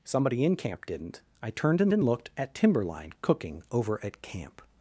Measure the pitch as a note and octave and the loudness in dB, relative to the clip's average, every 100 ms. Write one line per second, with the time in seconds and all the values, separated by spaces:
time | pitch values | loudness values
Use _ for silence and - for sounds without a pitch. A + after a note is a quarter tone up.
0 | - C3 C#3 B2 D3+ F#3+ - F#2 - D#2+ | -2 0 2 2 2 2 -2 -6 -8 -8
1 | E2 - _ _ A2+ - D3+ E3+ G3+ G#3 | -8 -14 _ _ -10 -2 2 4 4 4
2 | C3 A#2+ - - C3+ - A3 D3 F#2 D#2 | 2 0 -4 -8 -8 4 4 4 0 -6
3 | D#2 - - A#2+ F2 D#2 - A#2+ G#2+ G#2+ | -14 -4 0 0 0 -12 -2 -2 0 -4
4 | G2+ - - G2 C#2+ - - _ | -6 -10 -12 -10 -12 -16 -20 _